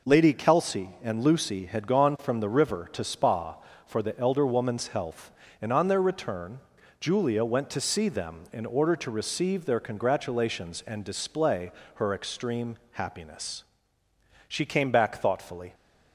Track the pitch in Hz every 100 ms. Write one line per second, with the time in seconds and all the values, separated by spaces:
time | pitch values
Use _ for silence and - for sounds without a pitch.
0 | - 151 160 120 - 170 - - 92 92
1 | 117 110 135 165 - 95 90 113 104 131
2 | 143 147 - 117 104 123 156 90 87 -
3 | 127 - 127 92 82 - - - _ 117
4 | 107 104 123 135 139 123 123 120 - 110
5 | 82 - - _ - _ 107 131 185 190
6 | 185 185 - 92 87 131 _ _ - _
7 | 147 202 160 107 117 123 147 143 - -
8 | 214 110 82 82 87 120 110 123 156 165
9 | - 107 101 - 185 190 156 117 - 104
10 | 120 143 - 120 113 - 85 87 - 107
11 | 98 95 - 151 156 95 90 - - -
12 | 104 98 - - 123 120 117 113 _ -
13 | 92 - 78 78 - - _ _ _ _
14 | _ _ _ _ _ - 147 151 135 120
15 | 110 - 104 90 - 87 90 - _ _
16 | _